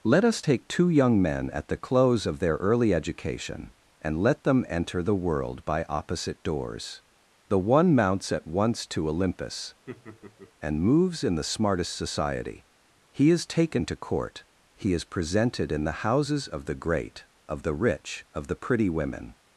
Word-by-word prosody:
Let - - +6
us 230 -2 +3
take 140 -8 0
two 175 0 +3
young 125 - +6
men 70 -6 0
at - - -7
the - - -3
close 130 -5 +3
of 75 -3 -3
their 80 0 +1
early 110 +1 +3
education, 75 -5 -6 0.3
and 80 +3 -2
let 150 +6 +3
them 130 -4 +4
enter 85 +1 -3
the 105 - +2
world 75 -9 -3
by 80 +1 -1
opposite - - -5
doors. - - -6 0.5
The 100 - +3
one 145 - +6
mounts 95 -5 +2
at - - -3
once 100 +7 0
to 80 - -3
Olympus, 90 +3 -4 0.9
and 75 +1 -2
moves 160 - +3
in 90 - +1
the 75 - -2
smartest 100 +1 0
society; 70 -5 -4 0.5
he 140 +3 +5
is 170 -1 +4
taken 165 -1 0
to - - -5
court, - - -6 0.3
he 90 - -1
is 80 - -4
presented 105 +7 -1
in 75 0 -1
the 80 - -4
houses 145 +1 +1
of 75 -3 -10
the 75 - -5
great, 65 - -4 0.2
of - - -7
the 75 - -2
rich, - - -2
of 75 -2 -8
the - - -3
pretty 115 -6 +1
women. 75 -6 -5
95 Hz, 170 wpm, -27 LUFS, 80-130 Hz, 0.9 s, Let